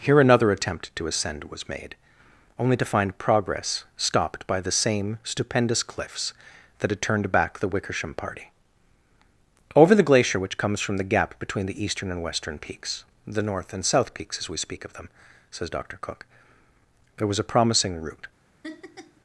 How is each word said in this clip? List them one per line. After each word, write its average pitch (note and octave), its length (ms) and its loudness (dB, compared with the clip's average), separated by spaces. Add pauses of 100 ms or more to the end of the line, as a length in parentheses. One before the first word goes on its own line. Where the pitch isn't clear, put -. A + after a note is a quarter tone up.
Here C#3+ 180 6
another B2 300 8
attempt - 460 -4
to E2+ 100 -6
ascend D#2 380 -4
was - 260 -14
made, - 240 -10 (640)
only B2+ 180 4
to B2 160 -4
find G2 280 2
progress - 640 0 (140)
stopped - 500 -2
by F#2+ 120 -2
the F#2 120 -4
same G#2+ 520 -2
stupendous A#2 600 -2
cliffs - 500 -8 (460)
that - 100 -2
had G2+ 140 -4
turned G#2 280 -2
back F2 280 2
the G#2 80 0
Wickersham F#2 480 -6
party. - 340 -10 (1300)
"Over D#3 180 10
the D#3+ 160 6
glacier B2 300 4
which F#2 180 -6
comes G#2 240 -2
from G2+ 160 -4
the F#2+ 140 -4
gap F#2 260 0
between - 300 -4
the G2 160 -6
eastern G2 260 -4
and F2 140 -6
western D#2+ 340 -6
peaks" - 460 -10 (240)
(the G#2+ 160 -4
North G2 320 -6
and F#2+ 100 -8
South - 300 2
Peaks - 240 -10
as - 100 -10
we E2 80 -8
speak - 280 -10
of - 80 -16
them), - 160 -16 (420)
says E2+ 180 -8
Doctor - 280 -8
Cook, - 280 -12 (920)
"there A2 100 0
was G2+ 100 0
a G#2 140 -4
promising A2+ 500 2
route." D#2 240 -10 (1000)